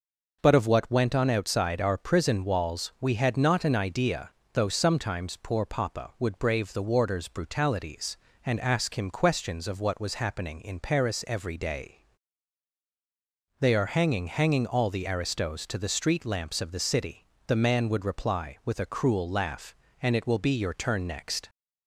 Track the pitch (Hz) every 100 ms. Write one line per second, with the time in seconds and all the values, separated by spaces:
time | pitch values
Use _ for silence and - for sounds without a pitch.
0 | _ _ _ _ 147 139 113 113 - 123
1 | 123 135 131 110 - 113 90 87 98 95
2 | - 175 151 104 95 92 85 87 - _
3 | 131 110 131 117 147 175 160 117 95 123
4 | 127 76 65 _ _ - 104 - 170 165
5 | - 87 90 - - 113 101 - 92 -
6 | 64 _ 117 98 120 113 104 104 101 120
7 | 110 92 - - 82 - 147 104 80 76
8 | - - _ _ - 113 127 123 - -
9 | 98 - 180 - - 82 85 95 104 -
10 | 101 - 113 - 85 78 92 90 - 147
11 | 123 - - 110 92 82 82 71 - -
12 | _ _ _ _ _ _ _ _ _ _
13 | _ _ _ _ _ _ 131 107 98 165
14 | 170 107 90 - 156 139 117 123 110 95
15 | 92 92 85 - 85 78 - 101 101 -
16 | 156 170 117 95 80 - 87 90 - 135
17 | 85 - _ _ - 113 117 123 117 107
18 | 98 - 117 92 76 - - 110 95 -
19 | 139 101 87 101 87 67 - - _ _
20 | 127 117 123 113 139 131 95 - - 104
21 | 90 73 - - - _ _ _